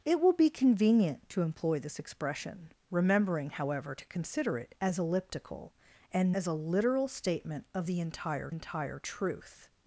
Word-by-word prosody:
It 335 +3 +3
will 365 +2 +7
be 320 -2 +6
convenient 220 - +4
to 190 - -1
employ 160 -1 0
this 150 +1 -9
expression, 155 +4 -7 0.2
remembering, 180 -4 +3
however, 145 -1 -4
to 135 - -13
consider 180 - -2
it 120 - -11
as 190 -1 +1
elliptical, 185 +1 -4 0.4
and 185 0 +3
as 195 -1 -1
a 170 - 0
literal 205 +13 +2
statement 165 - -4
of 185 -2 -3
the 180 -1 -1
entire 160 -3 -4
entire 165 0 -6
truth. - - -6
180 Hz, 150 wpm, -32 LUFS, 155-205 Hz, 0.4 s, will